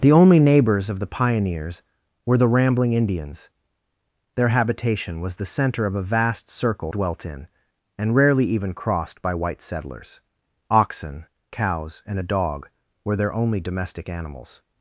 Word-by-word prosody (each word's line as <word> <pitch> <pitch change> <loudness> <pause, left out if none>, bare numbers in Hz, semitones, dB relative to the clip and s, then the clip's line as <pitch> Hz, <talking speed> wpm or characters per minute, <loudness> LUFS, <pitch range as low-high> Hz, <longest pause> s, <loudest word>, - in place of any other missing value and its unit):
The 140 - +7
only 175 +2 +9
neighbors 120 -9 +5
of 100 -3 -5
the 100 -2 -7
pioneers 95 -9 -2 0.4
were 125 +1 +3
the 125 0 +5
rambling 125 0 +3
Indians. 95 -11 -3 0.8
Their 120 -1 +2
habitation 115 -7 -1
was 90 0 -6
the 100 - -7
center 125 0 0
of 100 - -3
a 100 - -3
vast 115 +3 -1
circle 105 -10 -3
dwelt 90 -2 -4
in, 75 -4 -12 0.5
and 110 +3 -1
rarely 140 -2 +5
even 100 -4 -2
crossed - - -4
by 90 -1 -3
white 85 0 -5
settlers; - - -9 0.5
oxen, 80 -8 +1 0.2
cows, 80 -4 -4
and 100 -2 -6
a 95 - -4
dog 90 -7 -3 0.3
were 105 0 -2
their 105 0 -1
only 115 -2 -1
domestic 90 -1 -6
animals. 80 -8 -11
105 Hz, 155 wpm, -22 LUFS, 85-120 Hz, 0.8 s, only